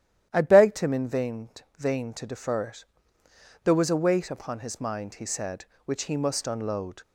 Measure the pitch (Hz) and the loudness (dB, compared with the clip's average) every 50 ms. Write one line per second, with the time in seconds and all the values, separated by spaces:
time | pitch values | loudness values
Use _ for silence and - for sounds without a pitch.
0 | _ _ _ _ _ _ - 175 165 - 196 196 214 208 - - 185 147 135 131 | _ _ _ _ _ _ 0 0 4 10 10 10 10 8 4 -4 -2 -2 -2 -2
1 | 131 123 127 131 127 120 113 113 113 117 _ - - _ _ _ 147 139 135 131 | -2 -2 -2 -2 -2 -2 -6 -8 -12 -14 _ -20 -20 _ _ _ -2 -2 -2 -2
2 | 120 117 110 - 127 110 127 - - - 120 110 104 113 - - - _ _ _ | -4 -8 -10 -12 -12 -12 -12 -8 -4 -4 -2 -2 -4 -6 -10 -20 -20 _ _ _
3 | _ _ _ _ _ _ _ _ - - - _ _ 175 165 165 170 156 170 156 | _ _ _ _ _ _ _ _ -20 -20 -20 _ _ 2 2 4 2 2 0 2
4 | 160 180 180 185 175 - 139 - - - 120 110 123 120 - - 127 113 107 104 | 2 2 2 2 -2 -6 -12 -10 -8 -10 -10 -8 -10 -12 -10 -8 -6 -6 -6 -6
5 | 104 101 - - 113 - - - 110 95 92 92 - _ _ _ _ - 139 - | -8 -10 -12 -12 -10 -8 -8 -6 -6 -8 -8 -10 -14 _ _ _ _ -8 -6 -6
6 | - - 151 143 143 143 135 - - 127 117 113 110 107 104 101 95 90 - - | -4 -6 -4 -2 -2 -2 -2 -4 -6 -6 -6 -4 -4 -4 -4 -4 -6 -8 -12 -18
7 | - _ | -20 _